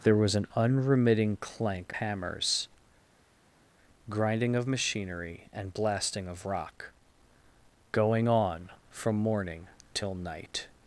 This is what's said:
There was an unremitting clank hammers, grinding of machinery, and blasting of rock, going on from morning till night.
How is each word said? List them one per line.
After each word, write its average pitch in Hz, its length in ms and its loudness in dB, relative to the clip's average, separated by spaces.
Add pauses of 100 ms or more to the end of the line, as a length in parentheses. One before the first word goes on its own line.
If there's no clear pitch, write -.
There 110 120 8
was 104 180 4
an 104 140 0 (100)
unremitting 120 800 4
clank 95 600 -6
hammers, 101 680 -4 (1400)
grinding 110 460 2
of 123 100 0
machinery, 90 760 -4 (100)
and 98 200 -8
blasting 104 520 -2
of 90 180 -10
rock, 92 420 -6 (1040)
going 113 360 2
on 92 420 2 (200)
from - 240 -2
morning 101 540 -2 (260)
till 95 220 -4
night. 82 520 -10 (180)